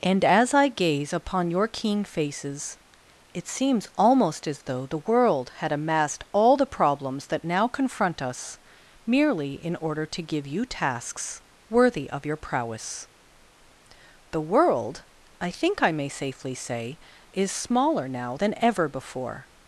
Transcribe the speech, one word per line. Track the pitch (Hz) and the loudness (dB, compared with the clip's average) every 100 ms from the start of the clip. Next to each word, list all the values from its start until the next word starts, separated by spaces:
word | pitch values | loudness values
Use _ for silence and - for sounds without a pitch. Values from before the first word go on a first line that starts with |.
And | 180 190 | 4 4
as | 160 190 247 | 6 6 6
I | 285 277 | 4 4
gaze | - 175 143 147 | 2 2 2 -2
upon | 175 - 185 175 | -6 -2 -2 0
your | 175 220 | 0 0
keen | - 214 208 | -2 -2 -2
faces | 196 - 147 - 143 143 - - _ _ _ _ _ | -2 -4 -4 -4 -8 -8 -10 -14 _ _ _ _ _
it | 180 - | -12 -10
seems | - 269 233 - - | -2 2 2 0 4
almost | 214 269 180 151 | 6 6 4 0
as | - 143 | -6 -6
though | - 127 | -6 -6
the | 135 160 | -4 -6
world | 180 233 240 147 123 - | 0 4 4 2 -2 -6
had | 160 | -2
amassed | 147 156 160 151 - - | -2 0 2 0 -2 -2
all | 202 226 277 | 4 6 6
the | |
problems | 269 - 156 139 135 135 - | 2 2 2 2 -4 -6 -4
that | 151 | -4
now | 160 180 | 0 0
confront | 233 - 262 - 190 160 | 0 0 -2 0 -2 0
us | 127 127 - - - - - - | -6 -6 -12 -16 -20 -20 -20 -12
merely | - 262 302 190 143 | 0 2 4 2 -4
in | 139 165 170 | -6 -6 -4
order | 160 151 | -4 -4
to | 156 - | -4 -6
give | 156 156 | -4 -4
you | 139 156 | -2 -6
tasks | 247 - 151 120 - - - - _ _ _ | -4 -2 -2 -2 -8 -10 -10 -12 _ _ _
worthy | 226 247 196 135 | 4 4 2 -6
of | 143 | -6
your | 147 | -6
prowess. | 151 - 139 117 110 - - - _ _ - - _ - _ _ - - - _ | -6 -4 -4 -4 -8 -10 -12 -16 _ _ -20 -20 _ -20 _ _ -20 -20 -20 _
The | 160 | -6
world, | 156 226 339 139 110 151 - _ _ - | 2 4 4 2 -2 -10 -18 _ _ -8
I | 180 | -8
think | - 339 415 | -2 -2 2
I | 220 | 0
may | 156 139 | 0 -4
safely | - 139 - 135 | -6 -8 -6 -10
say, | 127 - 120 117 147 - - - | -8 -6 -6 -6 -12 -18 -20 -10
is | 185 190 | -4 -4
smaller | - - 240 294 262 131 | -4 -2 2 2 0 -2
now | 127 123 | -6 -6
than | 135 208 - | -2 -2 2
ever | 233 196 156 | 2 2 -2
before. | 131 - 127 123 113 - - | -4 -8 -8 -8 -10 -14 -20